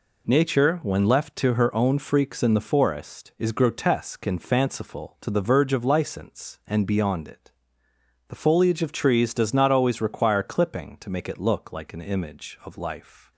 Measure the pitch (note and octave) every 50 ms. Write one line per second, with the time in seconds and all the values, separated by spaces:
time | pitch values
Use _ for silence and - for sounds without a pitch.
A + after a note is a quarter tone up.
0 | _ _ _ _ _ - B2 D3+ E3 - - C#3 C#3 D3+ F3+ E3+ C#3+ G#2 F#2+ G2
1 | G2+ G#2 B2 C#3+ D3+ - _ - - B2+ A#2+ A#2 A#2+ A#2+ - A2+ A#2+ C3 C#3 C#3
2 | - - - C#3+ C#3 C#3 - - C3 A#2 A2 G#2 - - - C#3+ C3+ G2 D2+ D2
3 | - - - - - - _ _ G#2+ A2 A2 - B2+ A#2 A2+ - - F3+ D3 G2
4 | - - - - - G#2+ F#2 F2 - - B2+ B2+ C3+ - - - F2 - - D#2+
5 | D2+ - _ _ - G2 G2+ G#2 F#2 G#2+ C3 C#3 C#3+ C3 C3+ B2 A#2+ B2+ C#3+ D#3+
6 | D3 - - - - - _ - - - - _ _ - G#2 G#2+ G2+ F#2+ G#2 G#2
7 | G#2 G2+ F#2+ E2+ D#2 D2+ - _ _ - _ _ _ _ _ _ _ _ _ _
8 | _ _ _ _ _ _ - - - D#3 D#3+ F3 F#3 F3+ F3 D#3 E3+ D3 - -
9 | - C#3 B2 A#2 A#2+ A2+ - - A2+ G#2 C3 C3+ C3+ C3+ C3+ C3 B2+ B2 A2+ -
10 | A2 G#2+ - - A#2+ A2 G#2 G2+ F#2+ - - - F3 E3+ - F2+ D2+ D2 D2 -
11 | - G2 F2+ F2+ - - - - F#2 A2 G#2 - _ - - D#2+ D#2 - - E2
12 | E2+ G2 G2 F#2+ E2+ D2+ C#2+ - - - - _ - - E2 - F2 D#2+ D#2 C#2+
13 | - - - - - _ _